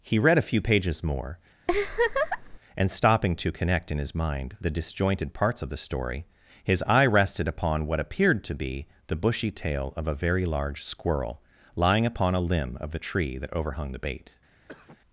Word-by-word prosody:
He 110 Hz, -, +1 dB
read 160 Hz, +8 st, +7 dB
a 155 Hz, -, +3 dB
few 110 Hz, -, +2 dB
pages 95 Hz, -8 st, +2 dB
more, 70 Hz, +1 st, -4 dB, 1.4 s
and 95 Hz, -1 st, +2 dB
stopping 110 Hz, -6 st, +4 dB
to 85 Hz, -1 st, -1 dB
connect 90 Hz, 0 st, -1 dB
in 75 Hz, -, -2 dB
his 70 Hz, -2 st, -4 dB
mind 70 Hz, -6 st, -4 dB
the 85 Hz, -, -1 dB
disjointed 85 Hz, 0 st, -2 dB
parts -, -, 0 dB
of -, -, -6 dB
the -, -, -7 dB
story, 65 Hz, +5 st, -4 dB, 0.4 s
his 95 Hz, -1 st, +3 dB
eye 130 Hz, +6 st, +7 dB
rested 100 Hz, -5 st, +3 dB
upon 80 Hz, -1 st, -1 dB
what 80 Hz, 0 st, -1 dB
appeared 75 Hz, -, +2 dB
to -, -, -4 dB
be 65 Hz, +3 st, -6 dB, 0.2 s
the -, -, -2 dB
bushy 115 Hz, +5 st, +1 dB
tail 70 Hz, -7 st, -4 dB
of 80 Hz, -2 st, -5 dB
a 80 Hz, -, -1 dB
very 90 Hz, +5 st, 0 dB
large 70 Hz, -3 st, -3 dB
squirrel, -, -, -2 dB, 0.3 s
lying 95 Hz, +7 st, +4 dB
upon 90 Hz, -6 st, +1 dB
a 90 Hz, -, +1 dB
limb 80 Hz, -9 st, -1 dB
of 75 Hz, 0 st, -8 dB
the 80 Hz, -, -4 dB
tree 75 Hz, -8 st, -2 dB
that 75 Hz, -, -9 dB
overhung 75 Hz, -4 st, -4 dB
the 60 Hz, -, -9 dB
bait. -, -, -8 dB
85 Hz, 180 wpm, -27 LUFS, 75-95 Hz, 1.4 s, read